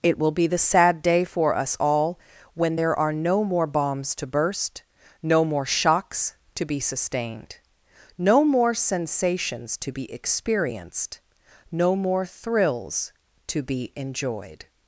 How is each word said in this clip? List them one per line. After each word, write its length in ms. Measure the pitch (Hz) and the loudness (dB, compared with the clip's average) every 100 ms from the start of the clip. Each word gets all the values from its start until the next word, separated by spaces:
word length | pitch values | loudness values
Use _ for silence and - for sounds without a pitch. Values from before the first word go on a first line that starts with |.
It 140 | 170 151 | 2 2
will 140 | 156 | 0
be 160 | 156 165 | 2 0
the 100 | 170 | 2
sad 440 | - 190 175 165 | 4 6 6 4
day 220 | 170 175 | 2 2
for 320 | 180 180 156 | 2 0 0
us 220 | 90 135 - | 2 -2 0
all 400 | 147 151 156 175 - - - | 2 2 0 -4 -16 -20 -18
when 240 | 165 165 | -2 0
there 220 | 165 165 - | 2 0 0
are 160 | 156 | 0
no 300 | 156 165 196 | 0 0 0
more 240 | 208 180 160 | 0 0 0
bombs 480 | 147 143 139 135 - | 0 0 -2 -6 -6
to 100 | 131 | -2
burst, 580 | 143 165 202 - - _ _ - _ | 0 0 -2 -6 -8 _ _ -20 _
no 220 | 160 160 | 2 2
more 200 | 160 147 135 | 4 0 -2
shocks 680 | - 165 165 - - - _ _ | 2 4 2 0 -6 -6 _ _
to 100 | - | -8
be 140 | 151 143 | -4 -2
sustained, 800 | - 131 - 131 117 113 - - _ _ _ _ - - | -4 -4 -4 -4 -6 -10 -14 -20 _ _ _ _ -20 0
no 280 | 180 247 | 4 6
more 300 | 302 262 233 | 6 4 2
sensations 1000 | 226 - 180 165 - 185 180 - 123 117 - | 0 -2 -2 -2 0 0 0 -4 -8 -8 -8
to 140 | - | -6
be 180 | 131 127 | -8 -10
experienced, 1080 | 120 - - - 214 151 110 85 - - - _ _ _ - _ | -8 -4 -4 -2 0 -2 -4 -10 -8 -8 -12 _ _ _ -20 _
no 260 | 165 175 190 | 0 2 2
more 280 | 185 185 | 0 -2
thrills 880 | 185 - 226 226 175 120 82 - - _ _ _ - | -4 -10 -2 2 2 0 -6 -8 -8 _ _ _ -6
to 140 | 156 | -6
be 300 | 131 127 123 - | -2 -4 -4 -8
enjoyed. 720 | 135 127 135 110 92 78 - _ | -8 -6 -6 -6 -10 -18 -20 _